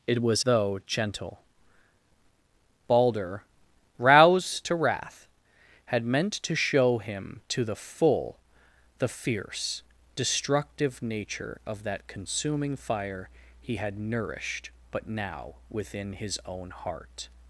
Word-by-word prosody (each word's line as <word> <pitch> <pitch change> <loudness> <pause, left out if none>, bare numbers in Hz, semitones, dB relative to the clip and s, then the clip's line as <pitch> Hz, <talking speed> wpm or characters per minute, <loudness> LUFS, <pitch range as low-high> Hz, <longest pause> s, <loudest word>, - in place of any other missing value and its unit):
It 120 0 +2
was 115 -1 +4
though 105 -7 +3
gentle 110 -4 -4 1.5
Balder, 110 -6 +3 0.5
roused 155 +8 +8
to 170 - +1
wrath, 165 - -1 0.6
had 120 -2 -1
meant 145 - +1
to 170 - -2
show 130 -6 +4
him 105 +2 -10
to 125 - 0
the 105 -2 -5
full - - +1 0.6
the - - +1
fierce - - -4 0.3
destructive 145 -1 0
nature 110 -5 -6
of 110 0 -9
that 100 -2 -6
consuming 145 - -3
fire 100 - -5 0.3
he 115 - -6
had 100 -1 -5
nourished 110 0 -5 0.2
but - - -6
now 100 - -7
within 100 -1 -7
his 100 0 -5
own 90 -1 -11
heart. - - -10
110 Hz, 115 wpm, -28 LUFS, 100-125 Hz, 1.5 s, roused